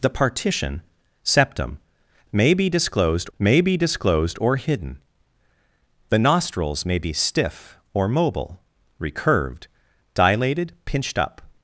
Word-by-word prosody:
The - - +3
partition 70 +3 -1 0.4
(septum) - - +2 0.5
may 120 - +5
be 190 -1 +1
disclosed 95 - +1
may 120 - +5
be 185 -1 +1
disclosed 90 - 0
or 120 +5 +2
hidden. 100 - -4 1.1
The 110 - +4
nostrils 90 - +1
may 90 -1 0
be 80 -1 -6
stiff - - -1 0.2
or 95 -1 +1
mobile, 135 - -1 0.4
recurved, 65 -2 -1 0.5
dilated, 130 - +2
pinched 135 -2 -4
up. - - -2
105 Hz, 115 wpm, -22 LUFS, -, 1.1 s, may